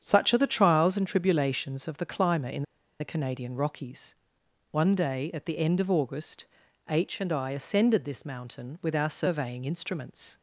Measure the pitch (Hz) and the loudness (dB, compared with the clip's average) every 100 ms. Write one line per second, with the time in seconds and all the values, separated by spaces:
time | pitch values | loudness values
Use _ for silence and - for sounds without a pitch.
0 | - 202 202 240 269 - 190 156 170 190 | 4 4 6 2 2 4 6 6 4 2
1 | 190 190 180 165 139 135 139 135 - 147 | 0 2 2 2 2 0 -4 -6 -6 -6
2 | 175 - 175 170 127 139 139 _ _ _ | -8 0 2 2 -2 -4 -6 _ _ _
3 | 151 160 135 131 123 127 147 - 123 131 | -4 -2 -2 -4 -6 -2 -2 -2 -12 -12
4 | - - _ _ _ _ _ 151 170 190 | -16 -20 _ _ _ _ _ 2 2 2
5 | 151 131 143 156 - 160 160 180 190 175 | 0 -2 -4 -4 -6 0 2 2 2 2
6 | 131 135 - - - _ _ _ - 151 | 2 -4 -8 -10 -14 _ _ _ -2 0
7 | 196 - 185 151 131 139 - 202 233 220 | 0 -4 -2 -2 -2 -6 0 2 4 2
8 | 135 135 143 127 123 - 123 156 165 151 | 0 -10 -8 -10 -10 -10 -10 -4 -2 0
9 | 151 - 151 156 123 123 131 170 - 175 | 0 0 0 0 -4 -4 -4 -4 -4 -6
10 | 123 - - - | -8 -10 -10 -10